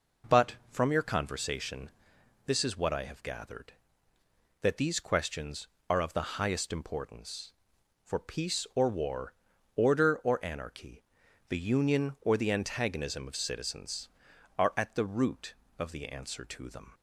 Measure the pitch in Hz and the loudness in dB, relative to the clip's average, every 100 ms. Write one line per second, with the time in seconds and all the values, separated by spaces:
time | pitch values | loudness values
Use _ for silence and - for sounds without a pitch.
0 | _ _ - 123 123 - - - 131 151 | _ _ 6 6 6 -4 -10 0 2 2
1 | - 90 71 65 - 67 - 67 69 _ | 2 -2 -2 -6 -4 -4 -6 -8 -12 _
2 | _ _ _ _ - 135 135 90 82 71 | _ _ _ _ -2 0 0 0 0 0
3 | 67 76 - 60 57 58 - _ _ _ | -6 -10 -8 -8 -10 -14 -14 _ _ _
4 | _ _ _ _ _ _ 101 - 151 170 | _ _ _ _ _ _ 0 2 -2 -2
5 | - 90 - - 73 73 - _ _ 90 | 2 2 2 -6 -8 -10 -14 _ _ 2
6 | 82 - - - 101 87 - 82 - 76 | 2 -2 -4 -2 0 0 -2 -6 -4 -6
7 | 69 60 - - - _ _ _ _ _ | -6 -12 -14 -14 -14 _ _ _ _ _
8 | - 95 - - 170 - - - 127 92 | -4 -4 -2 -4 -2 -4 -2 2 2 2
9 | 71 65 65 _ _ _ _ - 120 143 | -2 -2 -8 _ _ _ _ 4 6 6
10 | 156 151 123 123 85 71 62 - - 64 | 4 4 0 0 -2 -6 -10 -12 -16 -18
11 | _ _ _ _ _ 87 95 131 143 143 | _ _ _ _ _ -4 2 2 4 2
12 | 143 139 - 110 107 101 95 - 117 80 | 0 -2 2 2 4 2 0 -2 -2 -2
13 | 71 71 67 - - 62 - - 50 - | -6 -6 -8 -6 -6 -4 -6 -8 -10 -10
14 | - _ - - - - 95 - 107 - | -12 _ -20 -20 -12 2 2 2 -2 -2
15 | 101 104 127 87 - - _ - 82 80 | -2 2 0 0 -14 -18 _ -8 -8 -6
16 | 71 67 69 - 64 - 64 62 - - | -10 -10 -8 -10 -10 -12 -12 -12 -18 -20